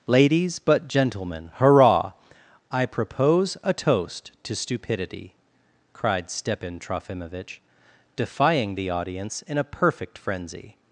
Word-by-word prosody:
"Ladies 155 +8 +4
but 155 0 +2
gentlemen, 95 - -2
hurrah! 135 +1 +7 0.6
I 130 -1 +1
propose 155 - +1
a 190 - +2
toast - - -1
to - - -6
stupidity!" - - -6 0.6
cried - - -2
Stepan 85 +8 -5
Trofimovitch, 90 0 -9 0.6
defying 120 - +1
the 95 -1 -5
audience 95 - -6
in 145 -1 -4
a 145 - +1
perfect - - -2
frenzy. 90 -3 -9
115 Hz, 110 wpm, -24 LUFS, 90-145 Hz, 0.6 s, hurrah